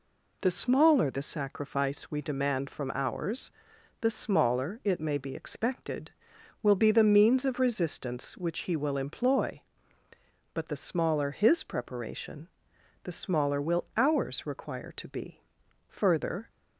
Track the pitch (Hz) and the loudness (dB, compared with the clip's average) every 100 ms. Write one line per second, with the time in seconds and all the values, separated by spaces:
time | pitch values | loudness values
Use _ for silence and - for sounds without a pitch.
0 | _ _ _ _ 185 - - 262 320 294 | _ _ _ _ -2 0 0 4 4 4
1 | 147 139 139 160 139 - 143 143 139 139 | 2 0 -4 -4 -6 -6 -4 0 -2 -2
2 | - 147 147 139 143 135 139 - 135 - | -6 -6 -4 -2 0 0 -4 -6 -4 -2
3 | 135 - 156 254 - _ _ - _ _ | -2 -2 -2 -2 -4 _ _ -20 _ _
4 | 226 - - 185 123 123 139 220 208 180 | -2 -2 0 2 4 2 -4 -4 -2 -2
5 | 156 143 139 135 - - 240 254 - 127 | -2 -2 -4 -8 -8 -2 -2 -2 -6 -6
6 | 151 _ _ - - _ 208 196 220 214 | -8 _ _ -20 -20 _ 2 4 4 6
7 | 220 208 214 254 269 247 254 220 165 - | 6 6 6 4 0 0 0 2 -2 -2
8 | 123 123 - - 175 - - 160 147 139 | -4 -6 -8 -4 -4 -4 -4 -2 0 -2
9 | 139 - 254 269 135 - _ _ _ _ | -4 0 2 2 0 -6 _ _ _ _
10 | _ - _ _ _ - - 143 - 175 | _ -20 _ _ _ -6 -4 -6 -4 0
11 | 165 151 143 - 214 330 - 151 - 123 | 2 2 -2 4 4 4 0 -6 -4 -6
12 | 117 131 - 143 165 _ _ _ _ _ | -6 -8 -10 -12 -14 _ _ _ _ _
13 | - - - 170 143 143 147 170 - - | -8 -6 0 0 2 0 0 -2 -2 0
14 | 269 311 - - - 139 - 127 - - | 2 2 -2 -6 -8 -8 -8 -8 -8 -12
15 | 139 127 - - _ _ _ _ _ - | -8 -8 -8 -14 _ _ _ _ _ 0
16 | 202 160 131 185 226 _ _ | 2 2 0 -4 -8 _ _